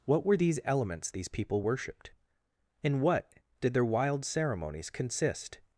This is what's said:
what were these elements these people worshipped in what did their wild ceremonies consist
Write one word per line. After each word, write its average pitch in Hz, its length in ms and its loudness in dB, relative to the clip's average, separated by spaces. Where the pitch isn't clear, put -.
what 147 200 2
were 202 120 6
these 170 280 2
elements 107 460 -2
these 92 160 -6
people 104 360 -2
worshipped - 500 -4
in 143 180 2
what 156 320 2
did 123 120 0
their 123 120 4
wild 139 400 0
ceremonies 85 680 -4
consist - 680 -4